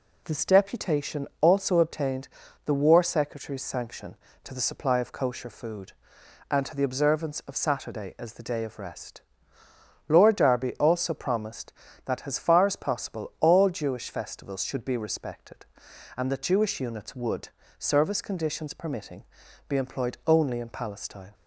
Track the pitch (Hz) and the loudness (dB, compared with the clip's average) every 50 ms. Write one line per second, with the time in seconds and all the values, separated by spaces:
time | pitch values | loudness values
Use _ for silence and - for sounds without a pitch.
0 | _ _ _ _ _ - 156 - - - 190 196 196 - - 220 - - 156 147 | _ _ _ _ _ -6 -4 -4 2 6 6 6 6 4 -8 -6 -2 0 0 0
1 | 139 - - 143 139 - _ _ - 165 190 196 - - 185 170 165 160 - - | -2 -4 -6 -6 -6 -6 _ _ 6 6 6 6 2 2 4 4 4 2 0 -2
2 | 147 135 131 131 135 - _ - - - - _ _ - 147 139 143 151 165 175 | -2 -2 -2 -4 -8 -12 _ -20 -20 -20 -20 _ _ -2 0 2 6 8 8 6
3 | 175 - - 165 147 - - 143 - - 139 131 - - - 127 120 113 - - | 6 4 0 0 0 0 -4 -14 -10 -8 -8 -8 -8 -6 -6 -6 -6 -6 -10 -12
4 | - 87 117 _ _ - _ _ _ - 135 123 - - 123 - - 139 127 127 | -12 -12 -14 _ _ -20 _ _ _ -12 -6 -4 -4 -4 -6 -2 0 0 2 2
5 | 123 - - - 139 127 123 - - 117 - - - 113 110 101 95 - _ _ | 0 -4 -4 -4 -4 -4 -4 -6 -12 -14 -12 -10 -10 -8 -8 -8 -10 -12 _ _
6 | _ _ _ - - - - _ - _ 147 139 135 - - 139 139 131 120 131 | _ _ _ -20 -20 -20 -20 _ -6 _ 0 0 0 -2 -2 -2 -2 0 0 2
7 | 147 147 156 151 165 151 147 - _ - - - - 160 143 135 - 123 107 117 | 2 2 2 2 -2 -8 -8 -10 _ -10 -8 -4 -2 -2 -2 -2 -4 -10 -8 -8
8 | 101 95 - - 117 110 - - 117 - 120 113 113 107 - - 101 90 87 - | -8 -10 -10 -10 -12 -12 -10 -12 -6 -4 -4 -4 -4 -6 -8 -10 -12 -12 -12 -14
9 | - - _ - _ _ _ _ _ _ _ _ - _ _ _ _ _ _ _ | -18 -18 _ -20 _ _ _ _ _ _ _ _ -20 _ _ _ _ _ _ _
10 | _ - 147 170 202 220 208 - 160 135 123 120 127 127 - _ 143 156 175 170 | _ 4 6 8 8 8 6 6 4 4 4 4 0 -4 0 _ 2 2 4 2
11 | - - - _ - 143 123 110 107 110 - - - - _ _ - - - - | -2 -6 -6 _ -2 -4 -2 -2 -4 -8 -12 -14 -18 -18 _ _ -20 -20 -20 -16
12 | _ - 127 - - 143 131 - - - 165 175 196 202 - - - 147 123 - | _ -6 -6 -4 -4 -8 -8 -4 2 4 6 6 4 2 -2 -4 -4 -4 -4 -4
13 | - - - 110 104 - _ _ - 160 175 190 196 196 170 - 151 139 127 120 | -6 -10 -8 -8 -10 -10 _ _ 4 6 6 6 6 4 0 -2 -2 -2 -2 -4
14 | - - - 127 107 - - - - 95 98 - - - - 127 - 135 127 117 | -8 -8 -6 -6 -6 -6 -10 -16 -12 -10 -8 -8 -6 -6 -6 -6 -2 -2 -2 -2
15 | 107 98 - - - 107 90 _ _ - - _ - _ _ - - - - - | -2 -6 -8 -8 -8 -10 -12 _ _ -20 -20 _ -20 _ _ -20 -20 -20 -20 -20
16 | - - - - 127 131 135 131 - - 185 208 214 202 - - 135 120 117 107 | -20 -14 -8 -4 -2 -2 -2 -4 0 0 2 2 2 0 -2 -4 -6 -4 -4 -8
17 | - - - 127 120 117 98 90 - - _ _ _ _ _ _ - - 147 143 | -10 -10 -10 -4 -2 -2 -2 -2 -4 -14 _ _ _ _ _ _ -4 0 2 2
18 | 156 165 202 - - - 196 165 160 151 - - 160 143 - - - 160 139 110 | 2 2 -2 -6 -6 -6 -6 -4 -4 -4 -4 -6 -8 -10 -10 -8 -8 -6 -6 -6
19 | - - 87 98 - _ _ - - - - - _ _ 143 135 131 131 - 139 | -8 -10 -16 -16 -16 _ _ -20 -20 -20 -20 -20 _ _ -2 -2 -2 -4 -4 -2
20 | 123 120 - _ _ - 160 160 156 135 123 120 117 117 - - 123 107 101 - | -2 -2 -4 _ _ 4 6 6 4 2 -2 -4 -6 -8 -6 -6 -6 -6 -6 -8
21 | - - - 104 92 98 104 _ _ | -12 -12 -12 -12 -14 -16 -18 _ _